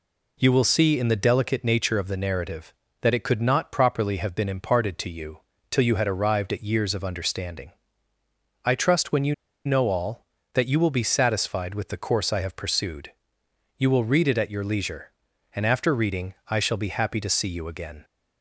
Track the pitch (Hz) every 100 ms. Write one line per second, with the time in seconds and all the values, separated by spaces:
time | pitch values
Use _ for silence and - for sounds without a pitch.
0 | _ _ _ _ 131 127 120 - 160 143
1 | 120 107 117 127 127 127 120 117 - 107
2 | 95 95 98 92 85 80 - _ _ _
3 | 120 117 - 110 117 143 - - 127 -
4 | 101 98 98 87 98 95 - 120 107 87
5 | 92 82 78 78 _ _ _ - 120 104
6 | 104 95 104 107 98 98 104 110 101 95
7 | 92 90 - - 90 80 69 _ _ _
8 | _ _ _ _ _ _ - 127 - 175
9 | - 147 143 147 _ _ 139 135 117 92
10 | 90 117 _ _ _ - 123 147 165 131
11 | 110 - 123 110 - 95 90 101 104 -
12 | - 117 - 101 92 - 95 - 98 76
13 | - _ _ _ _ _ _ _ 131 131
14 | 113 147 156 113 101 101 101 107 90 78
15 | - _ _ _ _ - 107 127 175 127
16 | 107 92 92 - - 110 - 104 101 -
17 | 110 110 101 - 98 85 80 82 80 76
18 | _ _ _ _